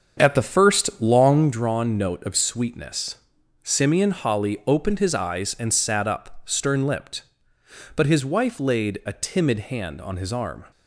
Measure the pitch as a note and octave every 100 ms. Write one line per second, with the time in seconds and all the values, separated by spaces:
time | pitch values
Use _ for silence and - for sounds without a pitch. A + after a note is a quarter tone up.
0 | _ - C#3 C3 - F#3 G3+ - - -
1 | A2+ A#2+ C3 D3 D#3 A2+ A#2 A2+ A#2 G#2
2 | F#2+ F2 G2+ - - A2+ A#2+ - C#2 -
3 | - - _ _ _ _ - - C#3+ E3+
4 | G3+ F3+ A#2+ G#2 G#2 G#2 - D3+ G#3 G3+
5 | G3 C3 F2 F2+ G2+ - A2+ - - G#2+
6 | G2+ G2 - - - - C#3 C#3 C3+ C3+
7 | - - _ _ _ _ _ - - -
8 | D3 D#3 C3+ F#3 B3 - C3+ A#2+ G#2+ G2
9 | - - - F#3+ D#3 G#2+ - B2 F2 C#2+
10 | - F2+ F#2+ A#2+ G2+ A1+ - _